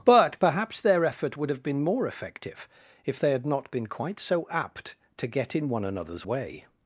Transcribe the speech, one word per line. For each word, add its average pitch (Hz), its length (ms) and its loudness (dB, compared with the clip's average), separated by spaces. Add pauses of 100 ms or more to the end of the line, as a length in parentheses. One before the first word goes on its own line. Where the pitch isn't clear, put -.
But 220 360 8
perhaps 185 420 0
their 180 240 4
effort 143 320 -2
would 143 140 -2
have 135 120 -4
been 143 220 -2
more 190 240 0
effective - 600 -12 (380)
if 131 140 -4
they 147 120 2
had 127 140 -2
not 139 240 -2
been 117 180 -4
quite 156 320 -6
so 170 300 0
apt - 460 -6 (220)
to 131 100 -4
get 120 260 -2
in 151 140 0
one 113 160 0
another's 87 420 -6
way. 95 440 -6 (200)